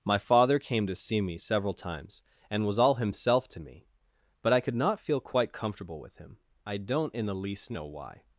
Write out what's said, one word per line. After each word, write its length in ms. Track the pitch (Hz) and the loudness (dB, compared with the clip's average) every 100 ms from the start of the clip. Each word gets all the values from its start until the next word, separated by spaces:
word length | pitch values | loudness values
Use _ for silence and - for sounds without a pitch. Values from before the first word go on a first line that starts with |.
My 140 | - 101 | 2 0
father 400 | - 120 127 143 | 6 6 8 4
came 300 | - 113 101 | 2 0 0
to 80 | |
see 260 | 92 - 110 | -2 -2 0
me 160 | 95 82 | 0 -4
several 380 | - 107 98 | -2 0 0
times, 480 | 92 90 80 82 - _ _ _ | -4 -6 -8 -10 -20 _ _ _
and 160 | 107 107 | -2 0
was 140 | 104 | 4
all 160 | 131 127 | 4 4
himself 520 | 110 92 123 127 - | -2 0 2 2 0
to 100 | 90 | -14
me; 260 | 71 67 _ _ _ _ _ _ | -14 -18 _ _ _ _ _ _
but 120 | 113 | 2
I 60 | 127 | 2
could 160 | - 120 | 2 0
not 240 | 156 214 | 0 0
feel 200 | - 143 | -2 -4
quite 320 | - 127 120 | 0 0 0
comfortable 480 | - 110 - 85 78 | -2 -6 -6 -12 -12
with 180 | - - | -14 -18
him, 200 | 80 - _ _ 104 | -20 -20 _ _ -8
I 120 | 104 | -8
don't 360 | 98 143 156 | -2 -2 -2
in 120 | 117 107 | -2 -2
the 100 | 95 | -2
least 340 | 98 98 - | -4 -8 -8
know 160 | 110 76 | -8 -8
why. 380 | 73 64 50 _ | -10 -12 -14 _